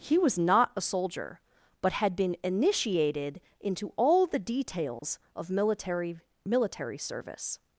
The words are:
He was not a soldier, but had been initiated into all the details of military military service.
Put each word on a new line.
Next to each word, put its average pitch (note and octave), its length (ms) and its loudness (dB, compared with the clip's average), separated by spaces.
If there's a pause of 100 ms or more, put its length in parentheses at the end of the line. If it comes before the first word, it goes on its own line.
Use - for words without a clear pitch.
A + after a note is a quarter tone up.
He D#4 160 4
was F4 180 4
not F3+ 400 4
a G3 60 -4
soldier, F3+ 600 -4 (380)
but F#3 120 2
had G3 240 0
been F3+ 280 0
initiated F3+ 960 0 (200)
into G3+ 380 -4
all E4+ 280 6
the D4+ 140 -4
details F3 800 -6 (160)
of F3 160 -8
military F#3 680 -2 (280)
military F#3+ 520 -2
service. - 640 -10 (180)